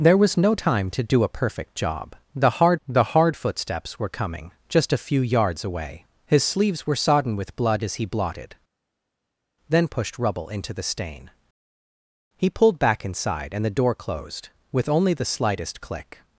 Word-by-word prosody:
There 165 Hz, +4 st, +8 dB
was 205 Hz, -1 st, +5 dB
no 205 Hz, +5 st, +4 dB
time 100 Hz, -, 0 dB
to 130 Hz, -, -2 dB
do 115 Hz, 0 st, +3 dB
a -, -, -5 dB
perfect -, -, -4 dB
job, 80 Hz, -1 st, -5 dB, 0.2 s
the 135 Hz, +1 st, +2 dB
hard 170 Hz, -1 st, +6 dB
the 125 Hz, -3 st, +2 dB
hard 160 Hz, 0 st, +5 dB
footsteps -, -, -5 dB
were -, -, -6 dB
coming, 85 Hz, +1 st, -6 dB, 0.2 s
just 160 Hz, -3 st, +3 dB
a 145 Hz, -, +2 dB
few 140 Hz, -2 st, 0 dB
yards 110 Hz, -10 st, +1 dB
away. 80 Hz, -4 st, -8 dB, 0.2 s
His 145 Hz, -3 st, +5 dB
sleeves 195 Hz, 0 st, 0 dB
were 145 Hz, -5 st, 0 dB
sodden 145 Hz, -7 st, +3 dB
with 100 Hz, -2 st, -8 dB
blood 110 Hz, -3 st, 0 dB
as 110 Hz, -4 st, -3 dB
he 115 Hz, -, -3 dB
blotted, 100 Hz, -7 st, -5 dB, 1.1 s
then 165 Hz, +2 st, +4 dB
pushed 120 Hz, -7 st, -5 dB
rubble -, -, -3 dB
into 100 Hz, -2 st, -7 dB
the -, -, -8 dB
stain. 75 Hz, -3 st, -6 dB, 1.1 s
He 185 Hz, -, +1 dB
pulled 225 Hz, -5 st, +4 dB
back 110 Hz, -, +2 dB
inside 95 Hz, +1 st, -4 dB
and 105 Hz, +1 st, -3 dB
the 110 Hz, -3 st, -3 dB
door 125 Hz, -2 st, +3 dB
closed -, -, -9 dB, 0.2 s
with 130 Hz, +2 st, -1 dB
only 175 Hz, +5 st, +3 dB
the 135 Hz, -6 st, -2 dB
slightest 105 Hz, -6 st, -3 dB
click. -, -, -12 dB
125 Hz, 180 wpm, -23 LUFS, 100-160 Hz, 1.1 s, There